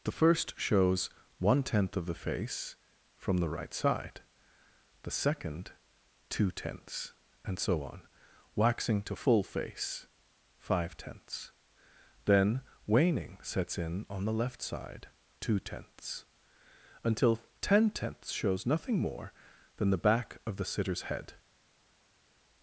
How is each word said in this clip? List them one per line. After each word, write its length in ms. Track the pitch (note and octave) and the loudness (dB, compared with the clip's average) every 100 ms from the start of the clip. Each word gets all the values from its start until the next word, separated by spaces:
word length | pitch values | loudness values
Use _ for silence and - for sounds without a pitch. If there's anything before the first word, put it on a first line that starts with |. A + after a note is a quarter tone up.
The 80 | - | -6
first 480 | - D#3+ E3+ - - | 4 4 4 -2 -6
shows 520 | - G2+ F#2 F#2 - - _ _ | 2 4 4 2 -2 -10 _ _
one 240 | F2+ C#3 | 2 4
tenth 340 | C3 G#2+ F#2+ | 2 2 2
of 120 | G2 E2+ | -2 -4
the 80 | |
face 600 | E2 - C2+ A#2 - - - _ _ _ | -4 -4 -4 -4 -8 -10 -16 _ _ _
from 220 | _ - F2+ | _ 0 0
the 120 | E2 | 0
right 220 | D#2 - | -4 -8
side, 500 | - C#3+ A#2 - - _ _ _ _ _ _ _ _ | -2 0 0 -6 -14 _ _ _ _ _ _ _ _
the 80 | - | -8
second 640 | - C#3+ D#3 D#2+ D2+ - - _ _ _ _ _ | -2 -2 -2 -6 -8 -10 -16 _ _ _ _ _
two 220 | - G2 | 0 0
tenths, 640 | - G2 - - - - _ _ _ | 0 -8 -10 -12 -12 -12 _ _ _
and 140 | - F#2 | -8 -4
so 240 | - E2 | 0 0
on, 240 | C#2+ E2+ - _ - - _ | -2 -12 -20 _ -20 -20 _
waxing 480 | - A2+ - - G#2 | 2 2 2 0 0
to 120 | - | -2
full 300 | G2 - A2+ | -2 4 2
face 640 | F#2 - - - - - - _ _ _ _ _ | 2 -6 -6 -8 -8 -10 -16 _ _ _ _ _
five 400 | - F#2 E2+ - | -2 0 0 -8
tenths; 560 | - D#2+ - - - _ _ _ _ - - _ | -14 -14 -14 -14 -14 _ _ _ _ -20 -20 _
then 380 | - G2 G2 B2+ - - - | 4 6 6 2 -6 -16 2
waning 520 | A2 F3 C3 D2+ F#2 | 4 4 2 -4 -12
sets 360 | - G2 F2 - | -4 -2 -2 -2
in 280 | E2 F2 - | -2 -4 -4
on 140 | F#2+ | -4
the 160 | G#2 A2 | -2 0
left 220 | A#2+ - | -2 -4
side, 480 | - C#2+ - - - _ _ _ | -8 -8 -8 -14 -16 _ _ _
two 180 | - G2+ | 0 0
tenths, 680 | - - - - - - - _ _ _ _ - - - | -2 -12 -12 -16 -12 -12 -14 _ _ _ _ -20 -20 -6
until 320 | A#2 A2+ B2 A2+ - _ | -2 2 4 2 -4 _
ten 280 | - G#3 A3 | 2 4 4
tenths 400 | - A2+ - - | 0 -6 -6 -10
shows 360 | - G#2 F#2+ A#2 | -2 0 0 0
nothing 320 | D#3+ - G#3 | -2 0 0
more 340 | F2+ A#1+ - - - - _ - | 0 -4 -12 -16 -20 -20 _ 0
than 100 | G2+ | 2
the 160 | F#2 | 4
back 380 | G#2 A2+ A#2 - | 4 2 -2 -10
of 140 | - G2 | -8 -6
the 80 | F#2+ | -4
sitter's 420 | - G2 F2 - | -2 -2 -2 -4
head. 280 | - - - _ _ _ _ _ _ _ _ _ _ _ _ | -6 -8 -20 _ _ _ _ _ _ _ _ _ _ _ _